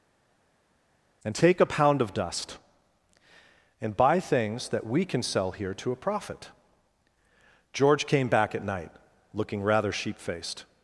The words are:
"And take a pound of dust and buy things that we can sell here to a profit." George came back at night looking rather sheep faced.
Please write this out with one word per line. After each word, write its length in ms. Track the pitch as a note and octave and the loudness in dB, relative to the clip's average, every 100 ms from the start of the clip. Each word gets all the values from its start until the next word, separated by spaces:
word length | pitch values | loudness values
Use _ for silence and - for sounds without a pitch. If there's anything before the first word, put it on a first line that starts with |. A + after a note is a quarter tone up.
| _ _ _ _ _ _ _ _ _ _ _ _ | _ _ _ _ _ _ _ _ _ _ _ _
"And 120 | A2 G#2 | -8 4
take 240 | E3+ F3+ | 4 6
a 60 | |
pound 360 | F3+ - D3 C#3+ | 2 4 4 4
of 140 | A2 | 0
dust 440 | G#2+ F2 - - - _ _ _ _ _ _ _ - _ _ _ _ | -2 -4 -6 -10 -16 _ _ _ _ _ _ _ -20 _ _ _ _
and 160 | A2+ G#2 | -6 4
buy 240 | C3 F3 | 4 4
things 500 | - C3+ G#2+ A#2 - | 2 0 0 -4 -6
that 160 | A2+ A2 | -6 -2
we 180 | C3+ | -2
can 180 | F#3+ B2+ | 0 -2
sell 300 | G#2+ G#2+ F#2 | -2 -2 -2
here 220 | - F#2+ | -4 -8
to 180 | G2 B2 | -6 -6
a 40 | B2 | -4
profit." 540 | G3 G#3 - - - _ _ _ _ _ _ _ _ _ _ _ _ | -4 -6 -8 -14 -16 _ _ _ _ _ _ _ _ _ _ _ _
George 340 | - C#3 D3 - | 2 4 4 2
came 220 | D3 B2+ | 0 2
back 260 | A#2+ G#2+ | 2 2
at 100 | A2 | -2
night 260 | G#2 F#2+ D#2+ - _ _ _ | -6 -6 -10 -18 _ _ _
looking 300 | G2+ G#2+ G#2+ | -6 -4 -2
rather 300 | G2 G#2+ G#2 | 2 2 0
sheep 260 | - G#2+ G2+ | -4 -6 -8
faced. 460 | - E2+ - - - _ | -8 -8 -10 -14 -18 _